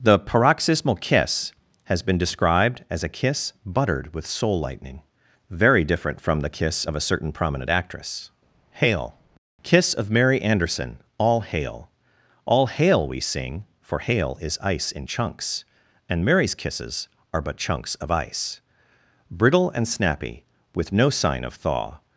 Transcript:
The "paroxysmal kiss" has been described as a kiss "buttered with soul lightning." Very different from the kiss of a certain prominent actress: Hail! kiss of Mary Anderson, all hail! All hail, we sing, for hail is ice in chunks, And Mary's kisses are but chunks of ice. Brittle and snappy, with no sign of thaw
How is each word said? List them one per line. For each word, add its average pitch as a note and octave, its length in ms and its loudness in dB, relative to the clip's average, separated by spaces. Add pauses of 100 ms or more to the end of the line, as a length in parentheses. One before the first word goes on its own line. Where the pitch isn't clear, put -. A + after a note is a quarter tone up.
The G#2 140 8
"paroxysmal C3 800 2
kiss" - 520 0 (320)
has F2+ 180 0
been F#2 160 2
described F2+ 720 2
as E2 140 -4
a E2+ 60 -4
kiss - 440 -4 (100)
"buttered E2+ 520 -2
with D#2+ 100 -6
soul G#2 340 -2
lightning." C2+ 420 -8 (500)
Very G2+ 320 6
different D#2 360 0
from D#2 200 0
the D2 100 -2
kiss - 360 -2
of D#2 120 -4
a D2+ 60 -2
certain D#2 320 -2
prominent C#2+ 360 -2
actress: - 640 -4 (440)
Hail! F2+ 420 -2 (480)
kiss F3+ 300 4
of G#2 140 -4
Mary B2 320 4
Anderson, E2+ 600 -2 (160)
all A#2 220 2
hail! C#2 500 -6 (540)
All B2+ 240 4
hail, C#3+ 400 2
we B1+ 100 -6
sing, C2+ 460 -6 (180)
for - 160 -6
hail E2 420 -2
is D#2 220 -6
ice F#2+ 300 -4
in C#2+ 140 -10
chunks, - 580 -6 (440)
And E2+ 160 0
Mary's C#3+ 300 2
kisses - 540 -8 (260)
are D#2+ 80 0
but C#2+ 140 -6
chunks - 400 -6
of D2+ 160 -4
ice. - 480 -6 (720)
Brittle B2 380 2
and A2+ 180 -2
snappy, C#2+ 560 -2 (320)
with E2+ 160 -2
no A#2+ 180 4
sign C#2 320 -2
of B1 120 -8
thaw A#1+ 440 -4 (180)